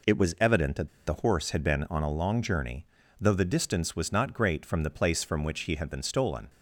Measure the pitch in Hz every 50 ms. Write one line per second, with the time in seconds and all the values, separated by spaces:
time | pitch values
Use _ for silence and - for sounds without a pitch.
0 | _ - 104 98 98 85 80 - 110 117 117 90 76 69 76 - 82 - _ _
1 | _ - 80 - - 117 98 82 - - - 85 69 76 73 71 69 - - 78
2 | 76 76 73 78 85 98 110 120 110 - 95 76 67 60 62 71 - _ _ _
3 | _ _ _ - 92 104 101 90 95 87 120 170 - - 110 87 82 - - 85
4 | 80 - - 104 131 - - - 113 95 80 71 - - - 82 76 76 - -
5 | 98 87 80 - - - 87 76 76 78 76 - - - 80 71 78 71 - 67
6 | 69 - - 135 135 104 71 55 53 - _ _